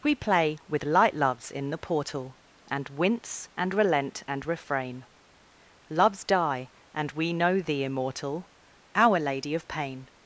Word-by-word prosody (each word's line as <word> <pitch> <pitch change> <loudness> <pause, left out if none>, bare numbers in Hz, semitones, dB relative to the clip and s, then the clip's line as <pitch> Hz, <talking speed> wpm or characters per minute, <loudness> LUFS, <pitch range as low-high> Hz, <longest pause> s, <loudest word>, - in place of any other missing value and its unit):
We 295 0 +4
play 170 - +2
with 150 -2 -2
light 150 +5 +6
loves 130 -5 0
in 140 0 -5
the 160 - -4
portal, 145 -6 -4 0.3
And 140 0 -4
wince 185 +11 -1
and 180 +1 -1
relent 170 -10 +2
and 140 +1 -5
refrain; 130 -6 -4 0.9
Loves 190 +5 +4
die, 145 -9 +1 0.2
and 150 -1 -4
we 160 +3 -1
know 175 +3 +3
thee 155 -6 -1
immortal, 135 +4 -4 0.5
Our 215 -3 +7
Lady 140 0 -3
of 165 0 -3
Pain. 130 -4 -6
150 Hz, 145 wpm, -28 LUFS, 140-175 Hz, 0.9 s, Our